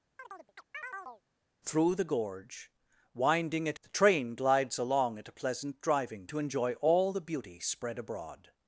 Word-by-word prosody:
Through 165 +3 +3
the 195 - +1
gorge, 105 - -5 0.4
winding 160 0 +2
at 150 - -6
the - - -27
train 160 -13 +5
glides 135 +1 +3
along 125 -3 +1
at 105 - -15
a - - -19
pleasant 135 +2 -4
driving 125 - -1
to 150 - -5
enjoy 135 -4 -1
all 180 +5 +4
the 195 0 -3
beauty 130 - -8
spread 120 +5 -3
abroad. 120 -2 -10
135 Hz, 140 wpm, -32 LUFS, 120-160 Hz, 0.4 s, train